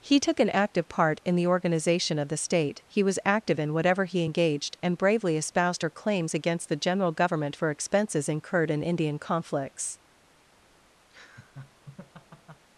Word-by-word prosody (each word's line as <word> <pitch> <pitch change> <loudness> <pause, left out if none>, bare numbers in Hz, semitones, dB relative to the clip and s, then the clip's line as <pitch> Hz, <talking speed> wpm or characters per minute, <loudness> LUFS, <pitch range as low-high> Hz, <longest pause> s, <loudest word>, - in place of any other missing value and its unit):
He 285 0 +5
took 325 +1 0
an 250 -6 +5
active 195 -5 +1
part 160 -4 +1
in 180 - +1
the 175 0 +2
organization 175 -1 +1
of 145 -1 -3
the 155 - -4
State 150 -2 0
he 205 - +1
was 195 -1 +1
active 200 -5 +2
in 150 -1 -2
whatever 180 +5 +2
he 180 -2 -1
engaged 160 -2 0
and 175 +1 -1
bravely 190 -3 +2
espoused 175 +3 0
her 165 - -1
claims 170 -1 -3
against 170 +1 -2
the 160 - -1
general 180 +2 0
government 160 -4 -1
for 160 -2 -1
expenses 165 0 -1
incurred 160 +1 -1
in 150 -1 -1
Indian 160 -3 -2
conflicts. 165 -6 -4
170 Hz, 155 wpm, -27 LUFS, 155-185 Hz, -, He